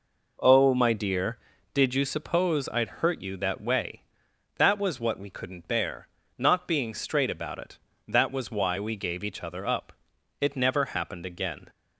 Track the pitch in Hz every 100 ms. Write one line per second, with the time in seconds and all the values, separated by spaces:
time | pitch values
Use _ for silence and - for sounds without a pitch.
0 | _ _ _ - 127 131 135 127 120 107
1 | 101 92 98 117 _ _ _ 143 135 131
2 | 139 151 - 170 185 151 131 117 110 -
3 | 165 - 95 95 95 90 107 123 90 -
4 | _ _ _ _ _ - 160 202 202 120
5 | 117 90 101 - 90 92 - 117 87 60
6 | - _ _ - 135 180 - 156 117 107
7 | - 151 127 82 80 78 - - _ _
8 | - 120 131 135 120 107 92 90 107 107
9 | 98 87 104 - 82 87 101 123 - _
10 | _ _ _ _ 143 139 127 143 139 90
11 | 85 90 90 90 92 76 - _ _